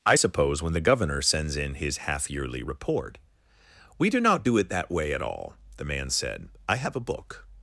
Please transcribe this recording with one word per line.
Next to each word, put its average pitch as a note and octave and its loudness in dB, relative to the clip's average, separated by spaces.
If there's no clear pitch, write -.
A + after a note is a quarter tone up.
I A2+ 6
suppose D2+ 4
when E2 -2
the E2+ 2
governor D#2+ 2
sends D#2 0
in C#2+ -4
his C#2+ -4
half C#2+ -4
yearly B1+ -6
report?" E2 -6
"We G#3 2
do B3 2
not G#3+ 4
do A#2 4
it F#2 4
that F#2 -2
way D2+ 0
at C2+ -2
all," G1+ -6
the - -10
man C#2 -4
said. G1+ -4
"I A2 0
have C3+ -4
a A#2+ -4
book. - -8